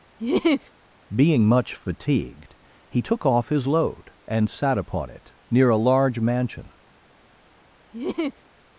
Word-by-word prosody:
Being 140 -5 +5
much 125 +2 +3
fatigued, - - -4 0.3
he 120 - 0
took 225 - -2
off 120 -3 +2
his 145 -3 0
load, 160 +3 -1
and 110 -1 0
sat 135 -6 -1
upon 95 - -5
it, - - -21 0.2
near 125 +1 +5
a 115 - +4
large 130 +2 +3
mansion. 120 +1 -2
125 Hz, 110 wpm, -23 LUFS, 115-135 Hz, 0.3 s, Being